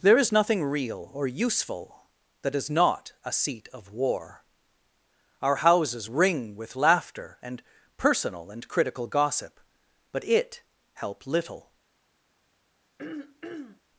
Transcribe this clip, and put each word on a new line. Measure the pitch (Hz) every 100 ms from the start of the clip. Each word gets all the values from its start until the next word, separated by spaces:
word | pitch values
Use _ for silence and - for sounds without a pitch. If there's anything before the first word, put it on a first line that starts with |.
There | 185 247
is | 254
nothing | 214 208 208
real | 143 147 123 98 85
or | - 135
useful | 131 233 - - 90 87 - _ _ _ _
that | 139
is | 139 -
not | 151 170 98 - _
a | 127
seat | - - 113 -
of | 120 95
war. | 107 131 98 85 - _ _ _ _ _ _ _ _ _ _
Our | 135 139
houses | 165 175 147 120 104
ring | 127 190 160 110
with | 101 110 127
laughter | 147 170 - - 85 -
and | 123 123 _ _ _ -
personal | 285 277 117 90 87
and | 110 -
critical | - 139 127 117
gossip, | 147 147 - - _ _ _ _ _ _
but | 135
it | - 226 - - _ _ _
help | - 104 101 131
little. | 160 160 87 _ _ _ _ _ _ _ _ _ _ _ _ _ _ 302 311 277 _ 339 339 247 196 _